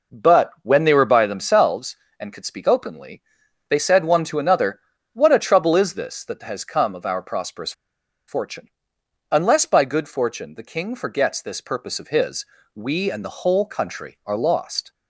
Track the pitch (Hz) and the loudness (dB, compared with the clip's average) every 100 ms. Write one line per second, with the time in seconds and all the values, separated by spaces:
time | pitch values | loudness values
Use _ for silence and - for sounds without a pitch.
0 | _ 120 156 170 113 _ 107 139 160 143 | _ 0 6 6 4 _ 2 4 6 4
1 | 120 120 104 98 - 214 113 95 127 - | 6 4 4 -2 2 4 4 0 -10 -18
2 | _ _ 104 - - 98 175 254 107 78 | _ _ -14 -12 -14 -6 0 0 -2 -14
3 | 67 - _ _ _ _ _ 147 - 185 | -18 -20 _ _ _ _ _ -2 2 2
4 | 160 170 160 151 147 175 101 - _ _ | 4 0 0 -2 0 2 0 -4 _ _
5 | _ 220 311 269 - 190 165 170 196 95 | _ 0 4 4 4 2 4 2 0 -4
6 | - - - 107 - 98 - 156 113 90 | -10 -12 -12 -12 -10 -12 -6 -4 -4 -4
7 | 98 92 90 104 90 - 80 - _ _ | -6 -6 -6 -8 -8 -10 -12 -12 _ _
8 | _ _ _ 139 104 - _ _ _ _ | _ _ _ -8 -8 -12 _ _ _ _
9 | _ _ _ 156 185 302 - 175 135 147 | _ _ _ 0 2 2 4 2 2 -2
10 | 151 - 120 - 78 78 - 160 190 247 | -4 -4 -4 -6 -14 -16 -12 -10 -8 -8
11 | 131 135 127 - - 95 - 123 95 - | -8 -2 -2 -2 -10 -12 -8 -8 -8 -12
12 | 87 151 78 - - _ _ 107 113 160 | -4 -2 -2 -6 -16 _ _ -12 -6 -4
13 | 196 107 95 - 180 185 202 - 95 - | -4 -6 -10 -4 0 0 -2 -6 -6 -8
14 | 71 _ - 104 147 160 - - _ _ | -16 _ -6 -2 0 -2 -4 -12 _ _